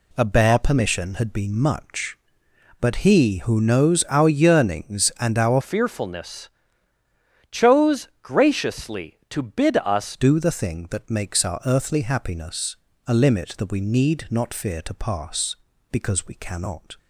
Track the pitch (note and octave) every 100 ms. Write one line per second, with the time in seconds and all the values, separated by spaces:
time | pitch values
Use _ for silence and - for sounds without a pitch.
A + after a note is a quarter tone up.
0 | _ - A2 A#2+ A2 A#2+ - C#3+ G#2 -
1 | F2+ G2 A2+ G#2+ G2+ G#2+ D3 G#2 _ -
2 | - - _ _ _ _ _ _ A#2+ A#2
3 | F#3 G3+ A#2 F#2+ - A2+ A2 B2 D3+ E3+
4 | - C#3+ D#3+ C#3+ E3 E3 A2 D#2+ - G2+
5 | - - A#2+ A2+ A2+ C3 - G3+ A#3 -
6 | G#2 F2 - - - _ _ _ _ _
7 | _ _ _ _ _ - A#3+ C#4 D4+ C#4
8 | - _ - C3+ D4+ - A#2+ - - G#2
9 | D#2 _ _ - A#2+ - D4 A3 - G#2
10 | - - C3 D#3 E3 - G2+ E2 E2+ G#2+
11 | _ A2 G2 - F#2+ F2 B2+ C3 - D3+
12 | A#2 C3 - E2+ D#2+ - - - _ _
13 | - A#2 C#3 G#2 D#2 - G2 G2+ G2+ B2
14 | C#3 D#3 - A2+ A#2+ - G#2+ D#2+ - -
15 | - F2 C#2+ - - - _ _ _ -
16 | - F#2 - - - F2+ G2 D#2 _ -